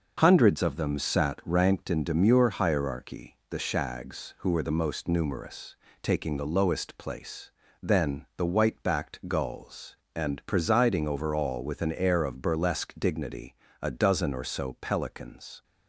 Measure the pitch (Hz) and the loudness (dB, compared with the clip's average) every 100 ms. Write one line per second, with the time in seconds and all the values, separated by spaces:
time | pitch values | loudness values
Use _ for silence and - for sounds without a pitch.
0 | _ - 170 185 113 78 87 71 76 73 | _ 2 6 8 8 6 -2 0 -2 -2
1 | - 95 73 - - 87 95 98 - 80 | 0 2 2 -2 0 4 4 2 0 -2
2 | 76 80 101 127 120 - 92 73 71 62 | 0 4 6 6 4 2 0 2 -2 -6
3 | - 57 64 _ _ 80 - 92 67 62 | -10 -14 -14 _ _ -8 -4 -4 -4 -8
4 | 67 - - - 95 85 78 78 80 - | -12 -14 -16 -4 0 0 0 0 -2 -4
5 | - 85 78 62 - - - - _ _ | -2 0 0 -4 -10 -14 -18 -20 _ _
6 | - 87 80 71 73 87 95 76 - - | -2 -2 -2 -4 0 2 2 0 -4 -12
7 | - 58 - - - _ _ _ 90 98 | -10 -10 -12 -16 -18 _ _ _ 2 2
8 | 78 71 - - 87 92 110 - 92 78 | 2 -2 -10 -4 0 2 2 0 -2 -2
9 | - - 90 82 65 57 - - - _ | -4 -14 -4 -2 -2 -6 -14 -18 -18 _
10 | _ 82 76 69 - 98 82 110 123 90 | _ -4 -2 -4 -2 0 2 2 4 2
11 | 76 71 78 76 71 64 67 76 82 - | 0 -2 -2 0 -2 -4 -6 -2 -2 0
12 | 92 87 73 64 85 80 87 82 - - | 2 2 0 -2 -2 0 0 -2 -8 -2
13 | 98 80 65 58 62 _ _ _ 71 62 | -2 -2 -6 -8 -12 _ _ _ -6 0
14 | 101 90 82 65 65 - 67 65 - 95 | 2 2 0 -2 -6 -6 -6 -8 -4 -4
15 | 69 - 62 52 - - _ _ | -4 -10 -16 -16 -18 -20 _ _